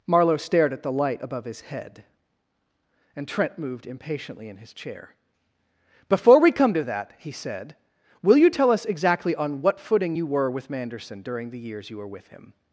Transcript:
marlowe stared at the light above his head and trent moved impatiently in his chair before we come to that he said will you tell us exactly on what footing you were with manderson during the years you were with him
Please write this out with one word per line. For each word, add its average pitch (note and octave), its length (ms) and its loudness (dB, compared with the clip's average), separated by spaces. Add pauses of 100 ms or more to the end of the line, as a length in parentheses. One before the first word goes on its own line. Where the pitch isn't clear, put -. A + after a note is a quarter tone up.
marlowe E3+ 300 4
stared D3+ 360 0
at - 100 -12
the C#3 80 -6
light C3+ 300 -2
above B2 240 -10
his A2+ 160 -12
head - 420 -14 (1120)
and C#3+ 120 -10
trent - 300 -4
moved B2+ 280 -10
impatiently B2+ 640 -12
in G2 80 -16
his A2 160 -20
chair F#2 420 -16 (920)
before A#3 300 8
we D#4+ 120 8
come B3+ 220 2
to D#3+ 100 0
that G#2 340 -6
he D#3 140 -12
said A2 440 -10 (480)
will G#3 140 6
you E4 120 6
tell C4 220 2
us A3 140 0
exactly F3 500 0
on D3 260 -6
what F3+ 180 0
footing F#3 360 -2
you E3 120 -4
were C#3 240 -2
with B2+ 200 -8
manderson A#2+ 520 -10
during A#2+ 300 -10
the B2 80 -14
years A2 320 -12
you A2 60 -12
were G2+ 100 -12
with G2 220 -16
him - 240 -20 (200)